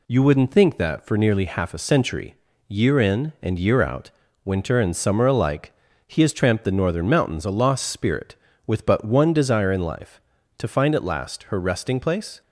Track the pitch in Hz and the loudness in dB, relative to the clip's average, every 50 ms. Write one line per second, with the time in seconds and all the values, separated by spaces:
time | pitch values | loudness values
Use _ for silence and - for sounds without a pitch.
0 | _ - 120 131 135 143 139 135 131 127 - 202 202 165 - - 90 80 73 - | _ 0 2 4 4 6 6 4 2 4 4 4 4 4 2 0 -4 -4 -4 -6
1 | _ - 110 104 107 107 101 98 95 80 - - 85 - - - - - 147 135 | _ -2 0 2 2 2 2 2 -2 -2 -4 -6 -6 -6 -8 -12 -2 2 2 2
2 | 120 - - 78 50 - - _ _ _ _ _ _ _ 101 101 113 131 143 139 | 2 0 -4 -8 -8 -10 -16 _ _ _ _ _ _ _ -2 2 2 4 4 4
3 | 110 98 98 113 143 156 - _ - 92 92 87 90 104 120 131 92 65 64 65 | 2 2 2 0 -2 -6 -8 _ -6 -4 -4 0 0 2 2 2 0 -2 -4 -10
4 | - - _ _ _ _ _ _ _ 95 95 95 95 - 123 123 110 87 82 - | -12 -16 _ _ _ _ _ _ _ -4 -4 -4 -2 0 0 0 0 0 -2 -2
5 | - 104 98 107 123 131 135 120 87 76 76 76 - - _ _ _ _ _ _ | -2 -2 0 2 2 2 2 0 0 -2 -2 -6 -12 -20 _ _ _ _ _ _
6 | _ _ - - 160 147 - - - 127 113 110 - 101 92 98 95 90 85 85 | _ _ 0 0 0 0 2 0 0 2 2 0 -2 -2 0 2 2 0 0 0
7 | 85 101 156 170 - - 80 78 - 101 95 107 123 135 135 127 - - - - | 0 0 0 0 0 -2 -6 -6 -6 -4 -2 0 0 0 0 -2 -4 -8 -8 -4
8 | - 104 76 - - - - _ _ _ _ _ _ - 110 - - - 101 - | -4 -4 -4 -4 -6 -12 -20 _ _ _ _ _ _ -4 -4 -2 2 0 0 0
9 | - 107 117 139 151 165 160 151 139 127 120 107 101 95 95 95 87 82 64 - | 0 0 2 2 2 4 2 0 0 2 0 0 2 0 0 0 -2 -4 -6 -10
10 | 101 - - _ _ _ _ _ _ _ _ - - - - 135 135 151 151 120 | -14 -20 -20 _ _ _ _ _ _ _ _ -10 -10 -4 -2 0 0 0 0 -2
11 | - 92 80 71 64 65 - - - - 113 95 87 92 90 - - - 127 127 | -2 -4 -4 -6 -6 -10 -14 -16 -10 -6 -6 -4 -2 -2 -4 -4 -4 -4 -4 -4
12 | - 160 165 214 - - - - _ _ | -2 -4 -4 -4 -6 -12 -18 -20 _ _